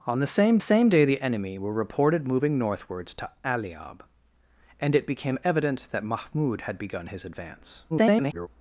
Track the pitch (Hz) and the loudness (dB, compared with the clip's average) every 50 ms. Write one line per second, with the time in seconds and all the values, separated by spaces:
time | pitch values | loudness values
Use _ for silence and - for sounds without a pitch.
0 | _ - 120 127 143 135 - - 202 220 233 214 - - 208 220 240 233 185 156 | _ -2 0 0 0 0 2 4 4 4 4 2 4 4 4 6 6 6 6 6
1 | 147 139 139 - 135 131 120 104 98 95 95 98 98 104 107 113 107 - - - | 6 6 4 0 0 -4 -2 -2 -4 -6 -8 -6 -6 -4 -2 -2 -4 -2 0 2
2 | 143 151 165 170 139 127 127 127 143 151 151 131 117 104 101 - - - 92 90 | 2 4 2 2 -2 0 0 2 2 2 0 0 0 0 -2 -4 -6 -12 -10 -10
3 | 87 - - - 123 - _ _ - 135 123 120 107 90 82 80 80 71 - - | -8 -10 -10 -10 -10 -12 _ _ -6 -4 -4 -4 -4 -8 -10 -14 -16 -18 -18 -20
4 | - _ _ _ _ _ _ _ _ _ _ _ _ _ - _ 147 147 143 139 | -20 _ _ _ _ _ _ _ _ _ _ _ _ _ -10 _ 0 2 2 2
5 | - - 135 - - 139 127 131 - 180 165 156 143 147 135 120 - - - 104 | 2 2 -6 -2 -2 -2 -4 0 0 0 2 2 0 0 -2 -4 -6 -6 -6 -6
6 | 104 107 113 - - - - 151 151 135 110 98 - - 101 92 107 95 - 90 | -2 -2 -4 -4 -6 -6 -2 -2 0 0 -2 -4 -6 -8 -8 -8 -8 -8 -8 -8
7 | 85 87 - 90 - 92 82 - 87 80 - - - - - - - _ 165 156 | -8 -8 -10 -10 -10 -10 -12 -12 -12 -14 -14 -14 -12 -12 -12 -14 -8 _ 2 4
8 | 165 175 208 220 269 269 - 170 175 - _ _ | 4 4 4 4 2 -2 -4 -6 -10 -10 _ _